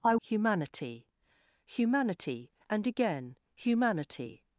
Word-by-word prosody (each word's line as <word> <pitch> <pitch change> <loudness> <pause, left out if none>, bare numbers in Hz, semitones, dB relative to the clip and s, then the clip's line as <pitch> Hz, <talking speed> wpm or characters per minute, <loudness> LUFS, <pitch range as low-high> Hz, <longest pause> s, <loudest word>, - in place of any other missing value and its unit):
I 230 -1 +7
humanity, 170 - -1 0.6
humanity 200 - 0 0.2
and 215 +3 +1
again 190 - 0 0.2
humanity. 210 - 0
210 Hz, 80 wpm, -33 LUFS, -, 0.6 s, I